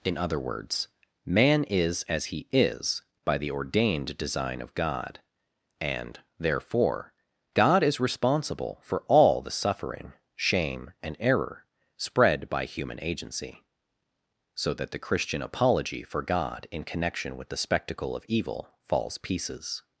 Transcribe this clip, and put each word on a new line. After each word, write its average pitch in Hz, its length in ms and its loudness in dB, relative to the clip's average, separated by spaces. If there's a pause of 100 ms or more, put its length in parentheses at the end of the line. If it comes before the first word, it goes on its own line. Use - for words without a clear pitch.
In 87 140 -2
other 80 220 0
words, 55 480 -6 (380)
man 139 400 4
is 87 440 0
as 80 160 -2
he 76 260 -8
is - 520 2 (200)
by 73 140 2
the 71 140 -2
ordained 71 680 0
design 65 440 -4
of 58 120 -12
God, 69 460 -4 (600)
and, 62 400 -4 (200)
therefore, 80 760 0 (400)
God 156 300 6
is 147 160 2
responsible 123 840 0
for - 260 -2
all 110 340 8
the - 100 -10
suffering, - 640 -4 (220)
shame, 69 560 -2 (120)
and 80 160 -6
error, 107 460 0 (320)
spread 78 520 4
by 67 160 -2
human 64 360 -8
agency. - 640 -6 (920)
So - 180 -2
that 67 180 -4
the - 80 -8
Christian - 420 -2
apology 71 640 0
for - 180 -6
God 67 500 -2
in 78 120 -8
connection 82 540 -4
with 65 120 -14
the 67 80 -6
spectacle - 580 -2
of 64 120 -8
evil 104 420 -2 (120)
falls - 380 -2
pieces." - 640 -6 (180)